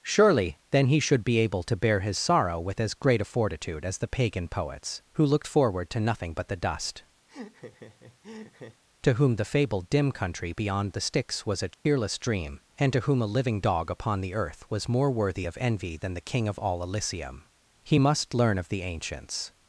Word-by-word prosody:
Surely 185 - +5
then 140 -1 +6
he 155 +4 +6
should 135 -3 +3
be 120 0 +2
able 110 -5 +2
to 85 - -1
bear 105 +2 +3
his 100 0 -2
sorrow 155 - +3
with 95 +5 -6
as 110 -3 0
great 125 -6 +3
a - - -2
fortitude 95 -8 -3
as 95 +1 -4
the 120 - -3
pagan 105 -10 -2
poets, - - -6
who 155 - +4
looked 150 0 +2
forward 115 - +2
to 115 - -3
nothing 105 -7 -2
but - - -6
the - - -4
dust; - - -4 2.0
to 145 - +5
whom 125 -2 +4
the 105 - -2
fabled 105 -12 0
dim 145 -2 +3
country 85 -4 -5
beyond 100 0 -2
the - - -6
Styx - - -1
was - - -2
a - - -3
cheerless 135 -10 0
dream, 85 - -4 0.2
and 140 -2 +3
to 130 - +3
whom 135 -1 +2
a 105 -2 -2
living 125 -6 0
dog 85 -1 +1
upon 105 -3 -2
the 95 -1 -6
earth - - -5
was 105 0 -4
more 135 +4 +3
worthy 100 -6 -1
of 85 - -7
envy 105 -10 -2
than 90 +4 -7
the 90 - -10
King 115 -5 -1
of 100 - -4
all 90 -1 -2
Elysium. 95 +2 -5 0.4
He 150 - +4
must 140 0 +3
learn 115 -5 +3
of 85 -2 -6
the 100 -3 -3
ancients. 85 -3 -6
105 Hz, 200 wpm, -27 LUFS, 90-130 Hz, 2.0 s, then